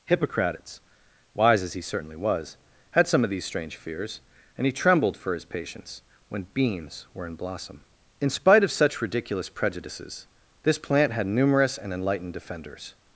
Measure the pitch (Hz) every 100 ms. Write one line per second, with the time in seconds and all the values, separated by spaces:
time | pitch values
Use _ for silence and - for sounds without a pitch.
0 | - 175 151 - 90 78 - - _ _
1 | _ _ _ - 113 107 92 92 - 101
2 | 76 78 104 90 78 - _ _ _ 165
3 | 170 151 110 95 - 117 120 - 82 80
4 | 110 - _ _ _ - 131 135 180 175
5 | 107 - 95 85 - 90 82 - - -
6 | _ _ _ 107 90 131 127 92 80 -
7 | - 95 87 82 92 90 - - _ _
8 | _ _ 139 - 185 214 196 - 147 -
9 | 107 117 - 98 87 - 104 85 - -
10 | - - - _ _ _ 151 151 - 143
11 | 143 113 95 110 139 139 135 - 101 92
12 | 95 98 87 85 - 87 73 - - _
13 | _